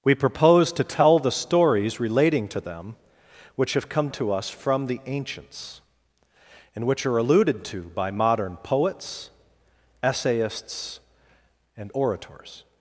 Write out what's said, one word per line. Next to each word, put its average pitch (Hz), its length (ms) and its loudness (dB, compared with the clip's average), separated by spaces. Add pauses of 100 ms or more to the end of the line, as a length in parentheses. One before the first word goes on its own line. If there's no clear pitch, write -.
We 135 120 6
propose 160 580 4
to 139 100 -2
tell 160 360 4
the 135 120 0
stories 120 680 0
relating 120 500 0
to - 120 -6
them 87 340 -12 (600)
which 131 180 -2
have - 160 -2
come 151 220 -2
to 113 200 -4
us 98 180 -4
from 139 360 -2
the 123 220 -4
ancients, - 760 -12 (920)
and 110 100 -6
which 131 200 -2
are 127 120 2
alluded 135 460 2
to 92 200 -10
by 92 280 -6
modern 107 460 0
poets, - 720 -4 (720)
essayists, - 960 -4 (760)
and 104 160 -12
orators. - 720 -4 (160)